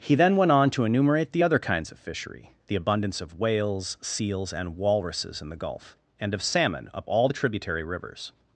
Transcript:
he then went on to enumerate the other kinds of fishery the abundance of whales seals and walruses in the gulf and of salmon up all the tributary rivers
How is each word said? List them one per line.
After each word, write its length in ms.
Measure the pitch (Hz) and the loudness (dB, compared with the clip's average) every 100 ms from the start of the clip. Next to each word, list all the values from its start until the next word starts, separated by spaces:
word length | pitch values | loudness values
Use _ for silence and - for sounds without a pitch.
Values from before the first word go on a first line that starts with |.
he 120 | - | 4
then 200 | 143 175 | 6 6
went 160 | 196 180 | 6 6
on 200 | 143 139 | 6 4
to 120 | 135 | 2
enumerate 480 | 110 123 143 151 160 | 2 4 4 2 0
the 120 | 170 | 2
other 180 | 170 147 | 4 2
kinds 320 | - 85 78 | 2 -2 -2
of 80 | - | -12
fishery 540 | - 78 - - - _ _ | -12 -10 -10 -14 -20 _ _
the 80 | 101 | -4
abundance 440 | 87 104 101 - | 0 0 -2 -6
of 180 | 82 82 | -12 -4
whales 600 | 113 110 104 98 90 - | 0 0 -2 -4 -8 -10
seals 540 | - - 104 95 95 | -10 -4 -4 -4 -6
and 240 | 82 90 82 | -6 -8 -2
walruses 640 | 101 104 87 80 87 - | 2 2 0 -6 -8 -10
in 80 | 76 | -12
the 80 | 80 | -8
gulf 400 | 80 - - _ _ _ | -8 -8 -16 _ _ _
and 160 | 104 | -4
of 80 | 101 | -4
salmon 480 | - 175 143 71 57 | 0 0 0 -2 -8
up 100 | 98 - | -12 0
all 220 | 107 | 2
the 80 | 135 | 2
tributary 500 | - 131 101 - 82 | 2 -2 -2 -4 -4
rivers 500 | 82 87 - - - _ _ | -4 -6 -8 -14 -16 _ _